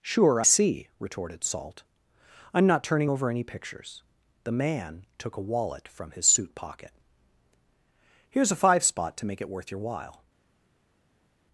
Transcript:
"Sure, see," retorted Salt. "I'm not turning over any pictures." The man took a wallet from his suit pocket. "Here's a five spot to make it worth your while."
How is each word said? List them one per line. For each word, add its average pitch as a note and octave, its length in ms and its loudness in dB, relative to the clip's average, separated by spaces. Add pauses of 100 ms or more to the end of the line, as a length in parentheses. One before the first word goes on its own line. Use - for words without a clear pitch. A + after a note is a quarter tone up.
"Sure, C#3+ 400 4
see," - 480 2 (100)
retorted E2+ 440 -8
Salt. D#2 400 -8 (680)
"I'm F3+ 120 6
not F3 180 4
turning D3+ 280 2
over C3+ 220 0
any A#2+ 120 -2
pictures." - 600 -14 (420)
The A#2 80 -4
man A#2 540 -4 (100)
took - 200 -10
a G2 100 -8
wallet A2 420 -4
from - 240 -14
his F2 140 -4
suit - 280 2
pocket. - 380 -14 (1400)
"Here's C4 220 2
a E3 60 -2
five F3+ 280 4
spot - 340 -2
to A2+ 80 -8
make G2 140 -6
it - 80 -6
worth F#2 220 -10
your G2 100 -8
while." G#2 440 -10 (1300)